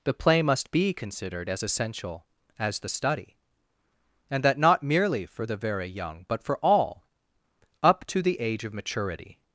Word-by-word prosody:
The 135 - 0
play 165 +3 +5
must 135 -4 +1
be 185 +5 +2
considered 95 - -8
as 95 0 -3
essential 110 -7 -4 0.3
as - - -2
the - - -9
study, - - -2 0.9
and 135 -1 -1
that 140 0 +5
not 165 +2 +6
merely 165 +6 +1
for 115 - -8
the 110 -1 -4
very 100 -3 -4
young 90 -2 -9
but - - -3
for - - -2
all, - - +3 0.8
up 180 +4 +6
to 190 - -1
the 180 -4 0
age 110 -1 -3
of 110 - -7
maturity. 100 -4 -6
115 Hz, 170 wpm, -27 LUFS, 100-155 Hz, 0.9 s, not